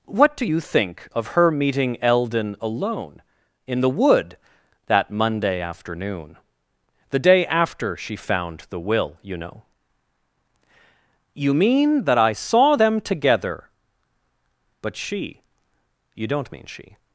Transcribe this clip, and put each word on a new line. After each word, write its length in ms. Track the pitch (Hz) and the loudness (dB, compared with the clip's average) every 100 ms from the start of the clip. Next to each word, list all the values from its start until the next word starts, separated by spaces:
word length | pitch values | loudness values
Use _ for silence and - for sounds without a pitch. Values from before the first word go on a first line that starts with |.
What 300 | - 196 294 | -6 2 2
do 100 | - | 2
you 180 | 170 160 | -4 -4
think 460 | - 127 95 87 - | 0 -2 -2 -8 -8
of 160 | 117 107 | -6 -2
her 220 | - 170 | 2 2
meeting 460 | 147 143 135 131 120 | 2 -2 0 -2 0
Eldon 540 | 120 123 120 113 107 101 | 2 2 0 -2 -4 -6
alone 600 | 110 113 202 180 80 78 _ _ _ _ - | -6 -4 -6 -6 -10 -16 _ _ _ _ -6
in 140 | 127 | 0
the 80 | 127 | 0
wood 480 | 143 277 151 85 - _ _ _ _ - | 4 4 4 2 -16 _ _ _ _ 0
that 240 | 104 - | 2 2
Monday 500 | 104 113 110 101 92 | -2 0 0 -2 -2
afternoon, 760 | 87 82 - 85 101 92 76 82 _ _ _ _ _ _ _ | -6 -10 -12 -8 -6 -8 -10 -20 _ _ _ _ _ _ _
the 80 | 139 | 2
day 260 | 180 185 175 | 6 4 4
after 480 | 165 170 - 110 87 | 0 -2 -2 -6 -6
she 200 | - 104 | -10 -10
found 480 | - 92 87 80 - | -2 -2 -2 -10 -10
the 100 | 90 | -8
will, 380 | 90 110 78 78 | -2 0 0 -6
you 140 | 98 87 | -12 -10
know?' 260 | 82 113 _ _ _ _ _ _ _ _ _ _ _ _ _ _ _ _ _ | -10 -16 _ _ _ _ _ _ _ _ _ _ _ _ _ _ _ _ _
'You 180 | 143 143 | -4 0
mean 520 | 139 208 262 294 302 | 2 2 2 2 2
that?' 140 | 147 123 | 2 4
'I 140 | 113 | 2
saw 420 | 107 - 226 277 | 0 0 4 4
them 260 | 285 220 220 | 4 2 2
together.' 720 | - 175 139 113 98 80 - _ _ _ _ _ _ _ _ _ _ _ | -4 0 2 2 0 -8 -14 _ _ _ _ _ _ _ _ _ _ _
'But 140 | 107 - | -10 -8
she 460 | - 208 117 - _ _ _ _ _ _ _ | -8 -6 -8 -12 _ _ _ _ _ _ _
you 120 | - 110 | -10 -4
don't 240 | 143 135 | -4 -6
mean 160 | 67 - | -14 -16
she 300 | - - - _ | -18 -20 -20 _